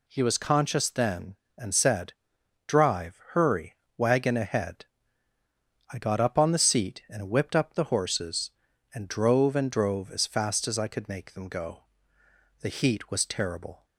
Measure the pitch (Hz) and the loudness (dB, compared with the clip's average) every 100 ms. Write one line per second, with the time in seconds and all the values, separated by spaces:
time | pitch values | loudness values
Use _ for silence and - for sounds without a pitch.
0 | _ - 120 - - 147 143 147 - - | _ 0 0 0 2 2 2 -2 -2 -2
1 | 113 87 90 98 _ - 113 - 135 101 | -2 -2 -10 -18 _ -12 -4 2 2 2
2 | 92 _ _ _ _ _ - 147 151 92 | -4 _ _ _ _ _ 2 4 4 2
3 | 87 - - 175 160 95 78 _ _ - | -6 -14 -4 2 2 2 -4 _ _ -2
4 | 117 127 127 120 104 120 85 - - _ | 2 2 2 -2 -2 -2 -4 -12 -20 _
5 | _ _ _ _ _ _ _ _ _ 120 | _ _ _ _ _ _ _ _ _ -6
6 | 110 104 120 - 156 165 - 127 92 - | -2 2 2 4 4 4 2 2 -2 -8
7 | - 110 98 120 147 165 151 - 147 113 | -14 -12 0 0 2 0 0 -4 0 0
8 | 90 - 85 80 - _ _ _ _ 117 | 0 -4 -4 -6 -8 _ _ _ _ -12
9 | 95 - 113 127 139 139 135 113 101 98 | -8 0 4 4 4 2 -2 0 0 0
10 | 95 - - 113 107 - - 110 107 - | -6 -4 -2 -2 -2 -2 -2 -4 -4 -6
11 | 104 98 - - 92 92 82 85 _ _ | -8 -10 -10 -14 -8 -8 -8 -12 _ _
12 | _ _ _ _ _ _ 104 - 139 107 | _ _ _ _ _ _ -8 2 2 2
13 | - 98 - - 95 87 90 - _ | -4 -4 -4 -2 -4 -4 -12 -18 _